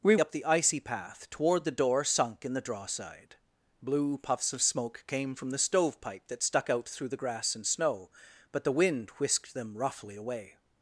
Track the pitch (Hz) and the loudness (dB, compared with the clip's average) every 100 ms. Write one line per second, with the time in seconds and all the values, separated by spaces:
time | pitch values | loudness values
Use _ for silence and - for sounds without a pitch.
0 | 190 214 - 151 151 165 - 147 - 113 | 6 6 4 0 2 4 4 0 -6 -8
1 | 90 - - - 156 180 156 131 131 127 | -8 -16 -18 0 2 2 0 2 4 4
2 | 143 - 120 110 131 131 127 104 101 - | 2 0 0 -2 -8 -6 -6 -8 -8 -10
3 | 92 78 - - _ _ _ _ 120 143 | -10 -16 -20 -20 _ _ _ _ -2 0
4 | 143 139 - 127 - 127 - - 120 - | 0 -4 -2 0 0 0 0 0 -4 -8
5 | - 135 135 131 131 131 - 190 165 - | -6 -4 -4 -6 -6 -2 2 4 4 0
6 | 117 95 - 123 - 147 - 120 - - | -10 -10 -10 -4 0 0 2 0 0 -8
7 | 131 135 131 113 - 113 104 - 160 104 | -6 -4 -4 -4 -4 -4 -4 0 0 0
8 | 90 - - - _ 143 143 135 190 135 | -10 -20 -20 -20 _ -2 2 4 4 2
9 | 104 - 139 - - 131 110 107 131 - | -6 -4 0 0 -2 -10 -8 -4 -4 -4
10 | 104 101 110 120 95 _ _ _ | -14 -10 -6 -8 -10 _ _ _